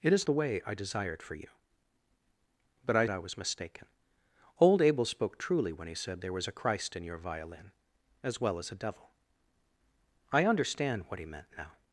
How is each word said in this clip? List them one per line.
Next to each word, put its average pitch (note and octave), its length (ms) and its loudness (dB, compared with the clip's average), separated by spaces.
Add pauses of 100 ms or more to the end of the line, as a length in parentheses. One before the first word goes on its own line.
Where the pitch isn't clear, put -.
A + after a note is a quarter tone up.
It E3+ 120 6
is G3 140 4
the D3+ 60 4
way C#3 340 2
I G#2 80 -4
desired G2 480 -4
for - 120 -10
you D#2 140 -14 (1400)
but A2+ 120 2
I A2+ 140 6
I F#2+ 80 -2
was F2 180 -10
mistaken. - 520 -8 (720)
Old F#3 200 8
Abel D3+ 240 6
spoke - 340 -2
truly B2+ 340 0
when E2 160 -10
he E2 60 -10
said F2+ 260 -8
there F#2 120 -6
was F#2 140 -4
a G2 60 -8
Christ - 420 -2
in F2 80 -6
your E2+ 160 -8
violin E2+ 540 -10 (500)
as B2+ 180 -4
well G2+ 180 0
as F2 120 -8
a G2+ 60 -10
devil. - 340 -8 (1200)
I D3 120 6
understand C#3+ 640 0
what F#2+ 120 -8
he D#2+ 60 -10
meant D#2 220 -14 (100)
now." D#2+ 140 -12 (200)